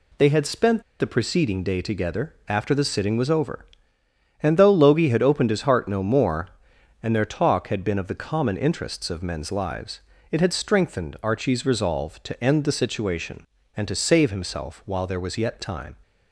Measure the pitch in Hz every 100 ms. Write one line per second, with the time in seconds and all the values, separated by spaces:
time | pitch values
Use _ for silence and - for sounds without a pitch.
0 | _ _ 143 156 147 - 233 226 _ _
1 | 120 123 110 180 135 92 92 92 87 95
2 | 87 90 151 _ - 104 - 143 139 -
3 | 98 113 127 160 147 - - _ _ _
4 | _ _ _ _ 151 160 202 196 143 151
5 | 160 117 127 147 120 107 143 123 - 98
6 | 95 139 104 78 87 - _ _ _ _
7 | 113 113 104 - 170 95 - 101 92 101
8 | 92 - - 156 127 95 147 170 - -
9 | - 85 87 80 76 95 90 57 - -
10 | _ _ _ 156 180 - - 208 180 -
11 | 78 - 110 110 - 123 135 113 95 73
12 | 73 - - - 123 151 143 - 120 -
13 | 101 85 - - _ _ _ - 101 95
14 | - 165 139 95 87 76 67 - - 95
15 | 92 92 90 - 110 - - 85 - -
16 | _ _ _